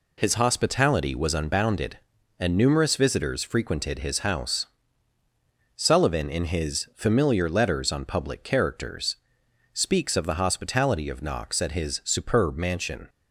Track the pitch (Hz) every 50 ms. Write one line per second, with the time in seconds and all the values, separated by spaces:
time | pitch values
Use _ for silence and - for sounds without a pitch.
0 | _ _ _ - - 101 - 113 120 123 - - 117 - - - 135 143 143 87
1 | 71 69 65 60 78 78 80 78 76 76 87 98 107 113 104 78 69 - - -
2 | _ _ _ _ _ _ _ _ 90 87 87 95 117 139 151 156 160 147 - -
3 | 135 135 - 87 73 67 65 64 - - - 117 110 - 85 73 - 73 71 -
4 | - 71 69 - - 101 92 71 60 - - - - _ _ _ _ _ _ _
5 | _ _ _ _ _ _ _ _ _ _ _ _ _ _ _ - - - 156 180
6 | 175 107 82 80 73 73 71 85 85 78 98 85 80 76 71 - - - _ -
7 | - 110 107 131 151 147 120 92 87 80 80 104 120 98 80 67 65 - 76 71
8 | 67 - - 90 69 73 - - _ - - 131 101 71 - - - - - -
9 | - - - _ _ _ _ _ _ _ _ _ _ _ _ - - - 196 185
10 | 151 - - 95 78 87 82 90 95 92 - - 98 - - 127 135 139 110 80
11 | 73 69 64 64 73 76 67 - - - - - 87 73 - 90 78 73 - -
12 | _ - - 95 - - - 120 98 76 65 71 90 90 90 87 - - - -
13 | 85 - _ _ _ _